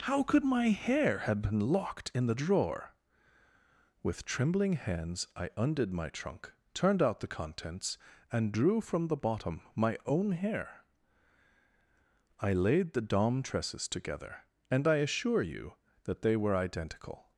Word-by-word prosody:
How 275 +1 +3
could 295 +1 +5
my 245 -4 +3
hair 250 +8 +3
have 105 -1 +1
been 105 0 +1
locked 190 - 0
in 125 0 +2
the 115 - +2
drawer? 160 - 0 1.1
With - - -4
trembling 190 +9 +2
hands 90 - -3
I - - -6
undid 125 -4 0
my 80 -3 -4
trunk, - - -11 0.2
turned 190 0 +4
out - - +2
the - - -7
contents, 80 +3 -6 0.3
and 115 -3 0
drew 180 - +4
from 170 -5 -2
the 155 -3 -2
bottom 105 -8 -3
my 110 +1 +1
own 180 +9 +2
hair. 195 +3 -4 1.6
I 100 - 0
laid 150 - +3
the 120 -4 -1
dom 115 +6 +2
tresses - - -3
together, - - -7 0.3
and 130 +4 +3
I 160 -1 +6
assure 150 - +2
you 80 - -7 0.3
that - - -5
they 110 0 +4
were 105 -2 +2
identical. 90 -4 -5
130 Hz, 150 wpm, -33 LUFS, -, 1.6 s, I